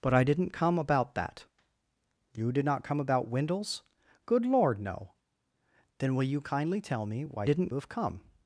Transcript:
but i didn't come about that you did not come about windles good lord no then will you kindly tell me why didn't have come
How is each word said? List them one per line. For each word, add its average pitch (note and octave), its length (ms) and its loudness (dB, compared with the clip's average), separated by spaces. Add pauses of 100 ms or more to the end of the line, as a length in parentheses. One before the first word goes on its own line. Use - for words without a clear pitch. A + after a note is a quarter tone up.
but C3 120 2
i B2+ 100 6
didn't D3+ 260 2
come E3+ 300 0
about C#3+ 360 0
that - 300 -8 (880)
you A2+ 160 -2
did C#3 140 0
not C#3+ 180 0
come D3 160 -2
about C3 280 0
windles D#3 560 -4 (420)
good A#3+ 200 2
lord G#3+ 340 4
no G2+ 340 -8 (880)
then C3 160 0
will C3 80 2
you C#3 180 -2
kindly D#3+ 400 -2
tell A2+ 240 -4
me A2 180 -4
why A2 220 -6
didn't D3 300 2
have C#3 140 -6
come A#2+ 340 -6 (240)